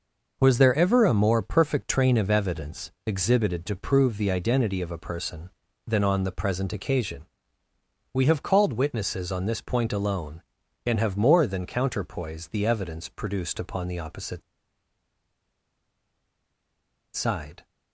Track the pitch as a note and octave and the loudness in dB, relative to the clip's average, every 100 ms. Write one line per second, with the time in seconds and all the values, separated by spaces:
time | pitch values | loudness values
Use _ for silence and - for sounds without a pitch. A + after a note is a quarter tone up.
0 | _ _ _ _ C3 A#2+ C3 C3 F3+ B3 | _ _ _ _ 4 8 6 6 4 4
1 | G3+ G#2+ G#2 A2+ - - D#3 C3+ - - | 4 4 4 2 2 2 2 0 -2 2
2 | C3 A#2+ G2 G#2+ G2 D#2+ D2 - - _ | 4 2 2 0 0 -4 -6 -10 -16 _
3 | - G2 F2+ A#2+ G#2 F2 E2+ G2 - C#3 | -6 -4 2 2 2 -2 -4 -6 0 2
4 | C3 G2+ G2+ F#2 F#2 C3+ A2 F#2+ E2+ E2+ | 2 2 0 0 0 0 0 -2 -4 -6
5 | - E2+ - D#2+ E2+ _ _ _ - G#2+ | -6 -8 -6 -10 -12 _ _ _ -2 0
6 | G2+ G2 F#2+ - G2+ F2+ G2 G2+ - C3+ | 2 2 0 -2 -2 -2 -4 -4 -2 -2
7 | A2 C#2+ - _ _ _ _ _ _ _ | -2 -10 -14 _ _ _ _ _ _ _
8 | _ B2+ C3+ D#3 - G3 G3+ A2+ C#3+ A2+ | _ 0 2 2 2 2 4 0 -2 -2
9 | G2+ G2 F2+ F#2 F#2+ A2+ - B2 A#2 G2+ | -4 -4 -4 -2 -2 -4 -2 -2 0 0
10 | G2+ F#2+ D2+ D#2+ _ _ _ _ - A2 | -2 -2 -6 -12 _ _ _ _ -2 0
11 | G#2+ F#2+ A#2 F3 A#2+ F#2 F2+ B2+ C3 G#2+ | 0 2 4 4 2 -2 -4 -2 -2 -4
12 | F2 - D#2+ D#2+ - G#2 G#2 A2+ E2+ D#2+ | -6 -8 -8 -10 -6 -2 0 0 -4 -8
13 | - - G#2 G2 E2+ - F2+ F#2 F2+ F2 | -12 -8 -4 -4 -4 -6 -6 -6 -4 -6
14 | D#2+ - - F2 _ _ _ _ _ _ | -8 -10 -10 -12 _ _ _ _ _ _
15 | _ _ _ _ _ _ _ _ _ _ | _ _ _ _ _ _ _ _ _ _
16 | _ _ _ _ _ _ _ _ _ _ | _ _ _ _ _ _ _ _ _ _
17 | _ - A#2 F2+ D2+ - _ _ _ | _ -6 -4 -4 -8 -16 _ _ _